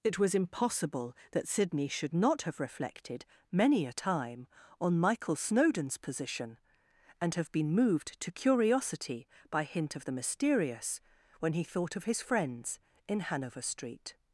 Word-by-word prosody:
It 220 -6 +2
was 200 -1 +4
impossible 170 - 0 0.2
that - - -1
Sidney 175 -10 +1
should 150 +3 -3
not 260 - +4
have - - -6
reflected - - -7 0.3
many 215 - +5
a 125 - -9
time 125 -9 -2 0.3
on 175 -1 +3
Michael 185 -2 +2
Snowdon's 215 - +3
position, 125 -4 -6 0.6
and 170 -1 +1
have 170 -3 -2
been 155 -1 +1
moved 190 - +3
to 180 - -5
curiosity 230 - +2 0.2
by 155 -1 +2
hint 155 0 -4
of 145 - -10
the 135 - -5
mysterious 140 - +1 0.4
when 160 0 +1
he 170 +1 -1
thought 175 +2 -3
of 200 - -6
his 230 -1 +1
friends 145 - -1 0.3
in 205 +1 0
Hanover 140 - -4
Street. - - -6
170 Hz, 150 wpm, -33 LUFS, 140-210 Hz, 0.6 s, many